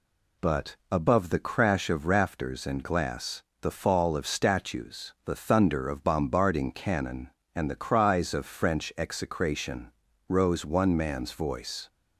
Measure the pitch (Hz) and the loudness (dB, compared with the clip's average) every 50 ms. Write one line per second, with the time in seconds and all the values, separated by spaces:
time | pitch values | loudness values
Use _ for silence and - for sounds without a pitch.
0 | _ _ _ _ _ _ _ _ - 85 78 71 - - - _ _ _ 101 90 | _ _ _ _ _ _ _ _ 0 0 0 0 -2 -6 -16 _ _ _ -2 0
1 | 78 139 123 113 90 85 - 80 - - - - 120 104 98 90 - - 87 76 | 4 4 4 4 4 2 -2 -2 -2 -2 0 2 4 4 4 2 0 -2 -2 -2
2 | 71 85 92 104 98 87 - - - 64 65 - - 69 69 69 64 - 82 87 | 2 2 4 4 4 2 -2 -8 -6 -6 -6 -6 -6 -4 -4 -4 -2 -2 0 0
3 | 76 64 60 - - - - - _ _ _ _ - 80 - - - 104 95 90 | 0 -2 -4 -6 -8 -10 -10 -12 _ _ _ _ -6 -6 -6 0 2 2 4 4
4 | 85 85 78 71 69 - - - - 107 95 90 - - - 62 57 53 - - | 2 2 0 -2 -4 -4 -2 0 2 2 2 0 -2 -6 -10 -10 -10 -10 -14 -16
5 | - - _ _ _ - 80 - - - 113 110 104 82 73 67 64 69 71 71 | -16 -16 _ _ _ -8 -8 -8 0 2 4 6 6 4 4 0 -2 -4 -6 -2
6 | _ 90 80 78 71 65 90 90 98 98 87 73 67 64 - - - 104 92 73 | _ 0 2 2 0 2 2 2 2 2 2 0 -2 -4 -6 -6 -4 -2 -2 -2
7 | 67 64 64 64 65 - _ _ _ _ _ 87 80 69 69 - - - 127 113 | -2 -4 -6 -10 -12 -14 _ _ _ _ _ -4 -2 -2 -4 -6 -2 0 2 4
8 | 107 104 95 90 82 - - 73 67 - - - - 87 80 78 - - - - | 4 4 4 2 0 0 -4 -4 -6 -6 -4 0 2 2 2 0 -2 -6 -6 -6
9 | 82 - - - 78 - - - 92 78 73 - - - 69 60 60 - _ _ | -6 -6 -4 -10 -8 -10 -4 -2 -2 -2 -2 -4 -6 -8 -8 -10 -10 -14 _ _
10 | _ _ _ _ _ _ 92 92 95 90 87 80 - 76 78 92 95 95 87 80 | _ _ _ _ _ _ 2 4 4 4 2 0 -2 0 0 2 4 4 4 2
11 | 80 78 71 64 62 - - - 82 71 64 60 62 - - - - _ _ _ | 0 -2 -4 -6 -8 -10 -6 -6 -4 -4 -4 -6 -8 -12 -12 -12 -14 _ _ _
12 | _ _ _ | _ _ _